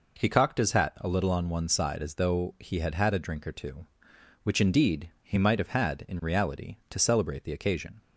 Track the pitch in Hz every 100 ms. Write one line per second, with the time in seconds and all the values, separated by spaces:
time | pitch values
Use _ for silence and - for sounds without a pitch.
0 | _ - 110 131 131 - 110 110 76 -
1 | 92 90 92 90 87 85 85 - 76 78
2 | 76 - 90 87 90 - - 90 82 78
3 | 107 98 80 78 - - 71 69 - _
4 | _ - - _ - - 98 135 131 76
5 | 82 _ _ 101 101 113 - 131 98 71
6 | 80 90 82 90 87 - - 98 _ -
7 | - 117 85 69 - 71 101 85 - 57
8 | _